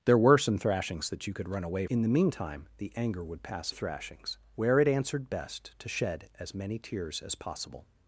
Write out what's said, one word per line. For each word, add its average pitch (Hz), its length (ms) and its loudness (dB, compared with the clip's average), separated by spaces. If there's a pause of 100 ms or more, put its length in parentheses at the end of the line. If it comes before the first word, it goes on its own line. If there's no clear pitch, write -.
There 123 120 8
were 131 220 10
some 107 180 2
thrashings 92 540 0
that - 160 -8
you 101 60 -6
could 92 140 -6
run 95 160 -4
away 92 260 -2
in 120 100 2
the 113 80 2
meantime 113 600 0 (100)
the 101 180 -8
anger 113 260 -2
would 82 200 -10
pass - 320 -8
thrashings - 720 -8 (160)
where 120 240 4
it 147 100 6
answered 135 400 -2
best - 500 -8
to - 80 -14
shed 92 520 -4
as - 160 -10
many 101 240 -6
tears 87 420 -8
as - 140 -8
possible. - 500 -10 (220)